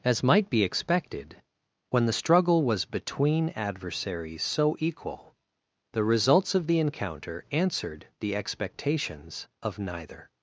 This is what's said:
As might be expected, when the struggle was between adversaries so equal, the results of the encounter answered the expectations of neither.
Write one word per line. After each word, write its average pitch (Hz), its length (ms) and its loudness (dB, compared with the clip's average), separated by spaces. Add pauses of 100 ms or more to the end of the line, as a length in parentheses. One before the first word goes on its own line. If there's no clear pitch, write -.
As 123 200 2
might 170 260 4
be 110 140 2
expected, 90 800 -4 (480)
when 120 160 4
the 113 60 2
struggle 170 500 4
was 113 240 0
between 151 640 -2
adversaries 90 920 -6
so - 380 0
equal, - 540 -6 (580)
the 110 120 0
results 117 500 4
of 175 140 0
the 165 120 4
encounter 87 720 -4
answered 135 540 -4 (140)
the 104 140 -2
expectations 98 1120 -6 (120)
of 101 180 -4
neither. 87 520 -8 (120)